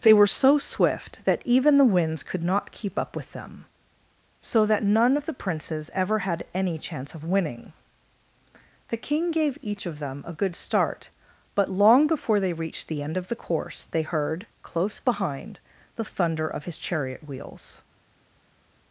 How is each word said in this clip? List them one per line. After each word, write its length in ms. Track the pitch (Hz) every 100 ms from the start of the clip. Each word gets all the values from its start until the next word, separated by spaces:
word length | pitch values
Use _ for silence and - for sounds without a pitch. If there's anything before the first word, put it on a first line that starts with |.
They 120 | 220
were 140 | 214
so 340 | 202 - 269 294
swift 680 | - - 170 113 - -
that 160 | 196 180
even 320 | - 247 277 277
the 80 |
winds 380 | 262 185 160 156
could 200 | - 175
not 280 | 170 196 -
keep 260 | - 196 -
up 200 | 139 151
with 160 | 139
them, 320 | 127 95 - 156 _ _ _ _ _ _ _
so 260 | - 220
that 180 | 214 214
none 340 | 202 214 240
of 100 | 285
the 80 | 302
princes 560 | 269 - 156 - 156 156
ever 240 | - 185 214
had 260 | 190 170 -
any 240 | 190 190 165
chance 380 | - 156 123
of 100 | 160
winning. 480 | 160 196 165 117 - - _ _ _ _ _ _ _ - _ _ _
The 80 | 226
king 340 | - 294 349
gave 260 | 320 302 254
each 260 | 208 202 175
of 120 | 147
them 240 | 143 139 -
a 60 |
good 220 | 160 196
start, 560 | 165 - 208 160 - - _ _ _ _
but 180 | - -
long 360 | 190 208 254 302
before 320 | 320 - 208
they 120 | 190
reached 360 | 165 160 - -
the 140 | 151
end 140 | 147 170
of 140 | 180
the 60 | 226
course, 520 | - 160 156 - -
they 120 | 165
heard, 440 | 156 160 147 165 - _
close 380 | - 165 202 -
behind, 600 | - 202 175 139 - - _ _ _ -
the 80 |
thunder 420 | 214 - 170 160 156
of 200 | - 180
his 100 | -
chariot 500 | - 160 131 131 143
wheels. 560 | 135 - - - - _ _ _ _ _ _ _ _ _ _ _